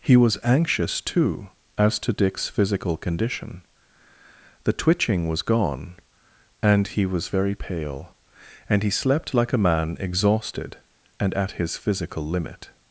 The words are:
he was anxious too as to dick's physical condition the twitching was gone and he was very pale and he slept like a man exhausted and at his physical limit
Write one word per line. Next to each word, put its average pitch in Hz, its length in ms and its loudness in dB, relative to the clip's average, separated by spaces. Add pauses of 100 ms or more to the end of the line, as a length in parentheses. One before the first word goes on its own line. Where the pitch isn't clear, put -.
he 123 160 6
was 120 260 4
anxious 123 560 0
too 104 500 -2 (280)
as 104 220 2
to - 120 -2
dick's 98 400 0
physical 98 480 0
condition 87 640 -4 (1000)
the 117 100 2
twitching 95 540 0
was 80 140 -2
gone 87 560 -2 (680)
and 104 240 4
he 101 180 0
was 92 220 -2
very 98 260 0
pale 76 640 -6 (540)
and 101 140 2
he 107 80 0
slept 135 420 -2
like 120 200 2
a 131 40 0
man 82 420 2
exhausted 98 760 -2 (420)
and 98 160 0
at 98 180 -2
his - 240 -4
physical 90 480 -4
limit 82 460 -6 (200)